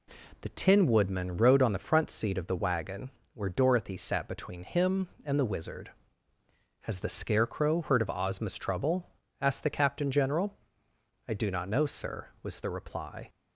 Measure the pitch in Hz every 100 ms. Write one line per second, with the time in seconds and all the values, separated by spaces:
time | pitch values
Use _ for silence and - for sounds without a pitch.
0 | - - - - 104 - - - 156 110
1 | 95 95 90 90 120 135 127 95 - 156
2 | - - 107 95 87 90 95 85 82 98
3 | 127 _ _ 120 98 90 131 120 - 92
4 | - 92 - 92 - 90 90 175 185 190
5 | 185 - 151 143 113 90 82 82 - -
6 | _ _ _ _ _ _ _ _ - 95
7 | - - - 107 117 - 151 170 - 127
8 | 107 78 95 98 107 - - 92 139 180
9 | - _ _ _ 139 - 147 - 143 -
10 | 143 131 135 151 202 _ _ _ _ _
11 | _ _ - 110 104 90 92 113 151 -
12 | - - - _ 101 - 101 90 - 92
13 | 76 101 120 _ _